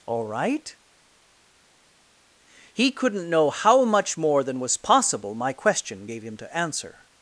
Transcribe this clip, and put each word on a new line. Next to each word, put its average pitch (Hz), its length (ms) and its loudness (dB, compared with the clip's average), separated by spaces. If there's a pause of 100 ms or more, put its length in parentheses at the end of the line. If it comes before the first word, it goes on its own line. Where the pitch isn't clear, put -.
"All 117 200 -4
right?" 156 500 -6 (2000)
He 254 180 2
couldn't 202 380 -2
know 160 220 4
how 247 340 4
much 208 320 0
more 151 260 2
than 127 160 -6
was 127 180 -2
possible 120 580 0
my 123 180 -4
question 104 540 -2
gave 113 180 -10
him 110 140 -12
to 117 200 -12
answer. 160 480 -6 (160)